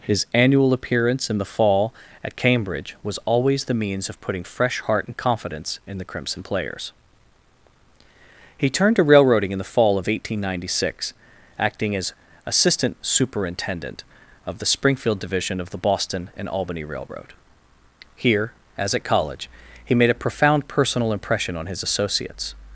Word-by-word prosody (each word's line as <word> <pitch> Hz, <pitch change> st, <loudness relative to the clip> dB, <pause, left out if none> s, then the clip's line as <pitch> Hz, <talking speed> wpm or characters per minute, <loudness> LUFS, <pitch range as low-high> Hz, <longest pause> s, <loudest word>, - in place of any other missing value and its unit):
His 105 Hz, -3 st, +1 dB
annual 130 Hz, +2 st, +6 dB
appearance 125 Hz, +1 st, 0 dB
in 110 Hz, -, -1 dB
the 100 Hz, -, -3 dB
fall 105 Hz, +1 st, +2 dB, 0.3 s
at -, -, -7 dB
Cambridge 120 Hz, -8 st, 0 dB
was 105 Hz, -2 st, -5 dB
always 135 Hz, +4 st, +2 dB
the 130 Hz, -, -2 dB
means 100 Hz, -4 st, -3 dB
of -, -, -13 dB
putting 95 Hz, -3 st, -5 dB
fresh 125 Hz, +7 st, -1 dB
heart -, -, 0 dB
and -, -, -12 dB
confidence -, -, -3 dB
in 100 Hz, -1 st, -9 dB
the 95 Hz, -, -9 dB
Crimson -, -, -7 dB
players. -, -, -5 dB, 1.7 s
"He 140 Hz, -, +1 dB
turned 200 Hz, -, +3 dB
to 185 Hz, -, +6 dB
railroading 130 Hz, -, +7 dB
in 95 Hz, -, -4 dB
the 95 Hz, -, -9 dB
fall 105 Hz, -5 st, +4 dB
of 90 Hz, -, -9 dB
eighteen 110 Hz, 0 st, -2 dB
ninety 95 Hz, -2 st, -2 dB
six, -, -, -4 dB, 0.5 s
acting 105 Hz, -2 st, -1 dB
as 95 Hz, -2 st, -3 dB, 0.3 s
Assistant -, -, +3 dB
Superintendent 90 Hz, -3 st, -1 dB, 0.4 s
of -, -, -7 dB
the -, -, -9 dB
Springfield 130 Hz, -7 st, +2 dB
Division 95 Hz, 0 st, -3 dB
of 90 Hz, -, -10 dB
the 100 Hz, -, -9 dB
Boston 95 Hz, -1 st, -1 dB
and 100 Hz, -, -8 dB
Albany 90 Hz, -4 st, -5 dB
Railroad. 75 Hz, 0 st, -11 dB, 0.8 s
Here, 110 Hz, -2 st, +1 dB, 0.3 s
as -, -, 0 dB
at -, -, -2 dB
college, -, -, -1 dB, 0.3 s
he -, -, 0 dB
made 120 Hz, -1 st, +6 dB
a 120 Hz, -, -1 dB
profound 145 Hz, -1 st, +3 dB
personal 120 Hz, -6 st, +1 dB
impression 95 Hz, -2 st, -2 dB
on 80 Hz, 0 st, -7 dB
his 95 Hz, -2 st, -5 dB
associates. 100 Hz, -7 st, -1 dB
105 Hz, 160 wpm, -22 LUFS, 95-125 Hz, 1.7 s, railroading